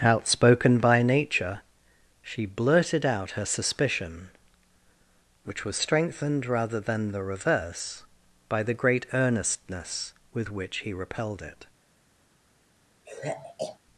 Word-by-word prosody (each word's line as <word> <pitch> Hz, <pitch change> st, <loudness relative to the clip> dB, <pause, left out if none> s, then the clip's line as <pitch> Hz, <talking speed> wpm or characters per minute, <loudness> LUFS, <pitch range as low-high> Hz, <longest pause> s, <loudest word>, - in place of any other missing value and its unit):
Outspoken 120 Hz, +2 st, +6 dB
by 120 Hz, 0 st, +6 dB
nature, 135 Hz, +4 st, +1 dB, 0.6 s
she 110 Hz, -, -6 dB
blurted 155 Hz, -, +2 dB
out 110 Hz, -9 st, -2 dB
her -, -, -3 dB
suspicion, 85 Hz, +3 st, -1 dB, 1.2 s
which -, -, -8 dB
was -, -, -4 dB
strengthened 145 Hz, -4 st, 0 dB
rather 115 Hz, -2 st, -1 dB
than 110 Hz, 0 st, -3 dB
the 100 Hz, -1 st, -6 dB
reverse 95 Hz, 0 st, -3 dB, 0.5 s
by 110 Hz, -, 0 dB
the 120 Hz, -, -1 dB
great 125 Hz, +1 st, +2 dB
earnestness 120 Hz, -, -1 dB, 0.2 s
with 115 Hz, -3 st, -5 dB
which 95 Hz, -2 st, -7 dB
he 105 Hz, -, -6 dB
repelled 95 Hz, +1 st, -8 dB
it. 75 Hz, -, -16 dB
115 Hz, 105 wpm, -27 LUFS, 100-125 Hz, 1.2 s, Outspoken